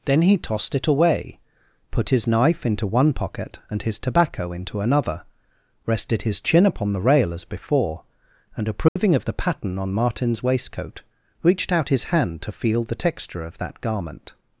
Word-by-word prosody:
Then 145 Hz, +3 st, +4 dB
he 200 Hz, +3 st, +6 dB
tossed 110 Hz, -, -1 dB
it 135 Hz, -, -1 dB
away; 155 Hz, +2 st, +2 dB, 0.5 s
put -, -, -1 dB
his 125 Hz, -4 st, +3 dB
knife 125 Hz, +9 st, +2 dB
into 110 Hz, -2 st, 0 dB
one 130 Hz, +9 st, +3 dB
pocket -, -, -7 dB
and 105 Hz, -1 st, -4 dB
his 110 Hz, 0 st, -1 dB
tobacco 130 Hz, -, 0 dB
into 95 Hz, +4 st, -6 dB
another; 130 Hz, +4 st, 0 dB, 0.6 s
rested 115 Hz, -1 st, 0 dB
his 105 Hz, -3 st, 0 dB
chin 170 Hz, +4 st, +6 dB
upon 115 Hz, -, 0 dB
the 100 Hz, -2 st, -2 dB
rail 125 Hz, -8 st, +4 dB
as 85 Hz, 0 st, -8 dB
before; 80 Hz, 0 st, -2 dB, 0.5 s
and 110 Hz, -, -4 dB
approving 165 Hz, -, +2 dB
of -, -, +1 dB
the -, -, -5 dB
pattern 110 Hz, -, -3 dB
on 95 Hz, 0 st, -4 dB
Martin's 120 Hz, +1 st, -1 dB
waistcoat, 125 Hz, 0 st, -3 dB, 0.4 s
reached 180 Hz, +2 st, +3 dB
out 165 Hz, -5 st, +1 dB
his 135 Hz, -4 st, +3 dB
hand 95 Hz, -, 0 dB
to -, -, -7 dB
feel 115 Hz, +2 st, -1 dB
the 115 Hz, -, -5 dB
texture 155 Hz, -, -2 dB
of 85 Hz, +1 st, -12 dB
that -, -, -8 dB
garment. 100 Hz, -8 st, -6 dB
115 Hz, 175 wpm, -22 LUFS, 105-150 Hz, 0.6 s, he